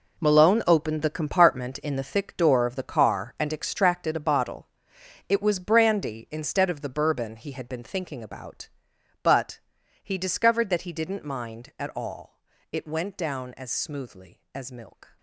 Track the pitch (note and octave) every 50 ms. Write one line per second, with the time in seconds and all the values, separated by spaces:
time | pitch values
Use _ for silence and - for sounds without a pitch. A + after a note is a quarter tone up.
0 | _ _ _ _ D#3+ D3+ D3+ D3+ D#3 F3 G#3 A3+ - - E3+ D3+ - D#3+ D#3 D#3
1 | D3 D3+ _ - D3+ C#3+ - F#3 F3 D3+ - B2+ B2+ B2 C3 - - C#3+ C#3+ C3
2 | C3+ - - G3+ G3 - _ - F3 D#3 C3+ B2 A#2+ A#2+ B2+ C#3 B2+ - - D#3+
3 | C#3 A#2 G#2 F#2+ G2+ B2 _ - D3+ D3 D#3 - - - - - G3 F3+ F3 -
4 | - D#3+ D3+ D#3 D3+ D#3 D3 C3+ B2 - D2+ - - _ _ _ _ _ _ -
5 | - - - - _ _ G3 G3 - G#3 G3+ F#3 F3+ - A3 A#3 A3+ A3+ G#3+ G3+
6 | D#3 A#2+ G#2+ A2+ - _ D3+ D#3+ D3+ - - G3 F#3 F3+ E3 C#3+ C#3+ C3+ C3 D3+
7 | D3+ D#3+ D3+ B2 A#2 G#2+ A2 A2+ - D3+ C3 C3+ B2 - B2+ A#2+ A#2+ - - F#3+
8 | F3+ - D3 B2 A2+ G#2 - - F#2 F2 - _ - _ _ _ _ _ _ _
9 | _ _ _ _ _ E3 D3+ A#2+ A2+ - - _ _ _ _ _ _ _ _ _
10 | _ - G3 F#3 F3 F3+ - - - A#3 A3+ A3+ A#3 F#3+ F3+ E3+ - F#3 D#3 D3+
11 | D#3+ E3 G3 F#3 - D3 C#3 B2+ A#2 A2+ A2+ A2+ A#2+ - _ - C#3 D3 - B2+
12 | A#2+ G#2 F2+ F2 D#2+ _ _ _ _ _ _ _ _ _ - D#3+ - D3+ D3+ D#3+
13 | F3 G3+ - - F3 D3+ C#3 C3 B2+ B2+ - - C3 B2 - - - - C#3+ C#3+
14 | C3 A#2 - F#2 F#2 - - _ _ _ _ C#3 B2+ B2+ B2+ A#2+ A2+ - - _
15 | - _ _ _